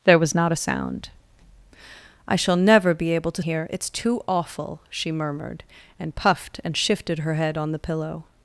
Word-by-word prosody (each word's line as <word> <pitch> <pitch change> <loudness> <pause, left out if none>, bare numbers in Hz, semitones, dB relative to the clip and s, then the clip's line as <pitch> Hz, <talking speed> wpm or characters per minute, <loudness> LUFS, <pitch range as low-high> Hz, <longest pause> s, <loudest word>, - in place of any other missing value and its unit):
There 175 -3 +10
was 165 -3 +2
not 170 0 +3
a - - +2
sound. 65 - -4 1.2
"I - - +2
shall 180 0 +3
never 190 -1 +7
be 165 0 -2
able 165 0 -1
to 185 - -4
here, 165 -1 -3
it's 185 - -4
too 235 0 -1
awful," 160 -4 -4
she 165 - -4
murmured, 155 0 -6 0.3
and 160 -5 -8
puffed 195 -3 0
and 160 - -5
shifted 175 -6 +1
her 160 +1 -2
head 155 0 -1
on 155 0 -3
the 155 - -5
pillow. 160 0 -6
165 Hz, 185 wpm, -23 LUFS, 155-180 Hz, 1.2 s, There